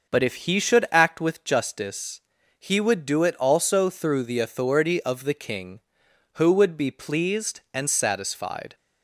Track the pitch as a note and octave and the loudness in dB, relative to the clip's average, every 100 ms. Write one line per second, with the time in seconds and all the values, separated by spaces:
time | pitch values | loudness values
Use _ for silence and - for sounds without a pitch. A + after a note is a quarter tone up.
0 | _ B2+ B2 - - F#3+ - A#3+ - E3 | _ 0 0 -2 -2 -2 4 2 6 4
1 | E3 - D#3+ - - B2+ - - G2+ - | 4 2 -6 -4 0 0 0 -8 -10 -8
2 | - - _ _ _ _ - G3 G#3+ A#3 | -12 -14 _ _ _ _ -2 0 2 0
3 | C#3 D3+ F3 - C3 D#3+ - G3 F#3 - | 0 2 2 2 2 2 4 2 2 -2
4 | D#3+ C#3 A#2+ A#2+ A2+ - B2+ C#3+ D#3+ F3 | -2 -2 -2 -2 -2 -2 0 2 2 0
5 | B2 B2+ C3+ C#3+ - G#2 F#2 F#2+ _ _ | -2 -4 -4 -6 -6 -8 -10 -18 _ _
6 | _ _ _ - E3 F#3 G3 D#3 C3+ - | _ _ _ 2 4 6 2 2 -4 -4
7 | - D3+ F3+ G#3 G#3+ - _ C3 C#3+ - | -6 -2 -2 -4 -6 -10 _ -6 -2 0
8 | A2 G2 G2 - - - - - _ _ | 0 -2 -6 -8 -8 -8 -12 -18 _ _